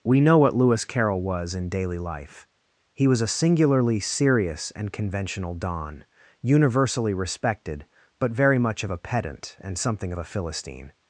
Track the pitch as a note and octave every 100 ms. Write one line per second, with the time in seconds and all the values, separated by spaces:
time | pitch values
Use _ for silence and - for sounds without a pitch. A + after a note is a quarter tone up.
0 | A2+ C3+ D3 E3 C#3 A#2+ B2+ A2+ - B2+
1 | G#2+ F#2+ F#2 F2+ F2 F#2 F2+ F#2+ F#2 F2
2 | F2 D2+ C#2+ - - _ _ _ _ -
3 | C3+ B2 A2+ - E3 E3+ D3+ C3+ A#2+ A2
4 | - - C#3 B2 F2+ D#2 - - G#2+ -
5 | G#2 G2 F#2+ - F2 F2 F#2 E2+ D2+ C#2+
6 | - _ _ _ A#2+ D3 D3 B2 C3 -
7 | A2+ F#2 F#2 - A#2+ G#2 - D2+ - _
8 | _ _ B2+ A#2 C#3 C3 A#2 G#2+ G2+ F2
9 | - B2 D2+ C#2 - - F#2+ F2+ B2+ G#2+
10 | F#2 F2 D#2+ G#2 E2+ D#2 D2 C2 C2+ _